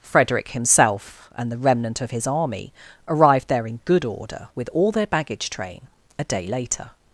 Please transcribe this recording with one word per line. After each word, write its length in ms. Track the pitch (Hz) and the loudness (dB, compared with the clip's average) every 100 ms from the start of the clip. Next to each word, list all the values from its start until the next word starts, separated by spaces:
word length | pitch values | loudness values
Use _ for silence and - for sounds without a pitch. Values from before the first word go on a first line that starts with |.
Frederick 460 | - 160 127 120 - | 2 2 2 -2 -4
himself, 800 | 127 117 - 117 101 - - - | -6 2 4 4 2 -10 -20 -18
and 160 | - 120 | -8 -8
the 80 | 117 | 0
remnant 420 | 135 120 117 117 | 2 2 -2 -6
of 80 | 123 | -6
his 160 | 120 | -4
army, 480 | 131 147 156 98 101 _ - - - | -4 -2 -4 -6 -10 _ -20 -20 -4
arrived 420 | 151 151 135 - | 6 6 6 2
there 180 | 127 113 | -2 -2
in 100 | 117 | -8
good 180 | - 180 | 2 2
order, 440 | 127 98 107 - - | 2 -8 -10 -12 -12
with 120 | - 120 | -8 -2
all 180 | 156 202 | 2 2
their 160 | 220 208 | 2 -2
baggage 440 | 156 151 104 - | -2 -4 -8 -8
train, 380 | - 92 - - _ _ - | -8 -10 -10 -20 _ _ -10
a 60 | |
day 240 | 147 101 90 | -4 -4 -2
later. 440 | 127 123 - - _ _ | -6 -4 -6 -8 _ _